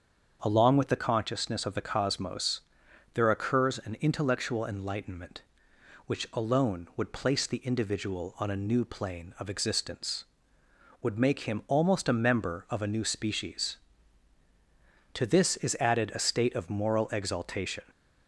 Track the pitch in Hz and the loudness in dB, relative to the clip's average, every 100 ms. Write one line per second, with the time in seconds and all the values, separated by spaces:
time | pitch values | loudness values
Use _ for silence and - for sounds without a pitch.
0 | _ _ _ _ 110 107 120 139 135 131 | _ _ _ _ 2 6 8 6 4 0
1 | - 113 - 110 - 113 104 101 - 110 | 2 0 -2 -6 -4 -4 -4 -6 -2 0
2 | 101 - 92 98 - - _ _ _ - | 0 -2 -6 -4 -4 -4 _ _ _ -20
3 | _ - 113 104 - 131 131 127 - 107 | _ 2 2 2 2 2 2 -2 -8 0
4 | 151 151 139 123 - 113 117 101 98 101 | 0 2 0 0 -2 -2 -2 -6 -4 -6
5 | - 90 90 - _ _ _ _ - - | -6 -12 -12 -18 _ _ _ _ -20 -20
6 | - 113 - - 113 131 127 90 87 - | -6 -6 -4 -4 2 4 2 0 -6 -6
7 | 107 - 127 135 - 123 127 123 104 101 | -6 0 0 0 -2 -4 -2 -2 0 -2
8 | 101 90 87 - 104 98 101 120 113 - | -2 -4 -6 -4 -4 -2 2 0 0 -4
9 | 98 85 85 - 98 98 110 - - - | -6 -6 -12 -10 -8 -4 -2 -2 -4 -10
10 | - - - _ _ _ _ _ - - | -8 -8 -12 _ _ _ _ _ -20 -6
11 | 120 104 131 139 - 104 - 143 170 190 | -4 2 2 2 -2 -4 0 2 2 2
12 | - 120 120 123 87 85 - 113 104 110 | 2 2 4 2 0 -6 -6 -4 -2 -2
13 | 101 - 110 - 95 - - - _ _ | -2 -2 -4 -4 -8 -6 -6 -6 _ _
14 | _ _ _ _ _ _ _ _ _ _ | _ _ _ _ _ _ _ _ _ _
15 | _ - 117 175 185 - 135 - 120 117 | _ -4 4 4 4 0 -2 2 4 4
16 | 107 110 - - 120 120 90 104 107 110 | 2 0 0 2 2 0 -2 -2 2 2
17 | 110 110 95 92 - 104 90 - - _ | 2 -2 -2 -4 -4 -4 -4 -8 -14 _
18 | _ _ | _ _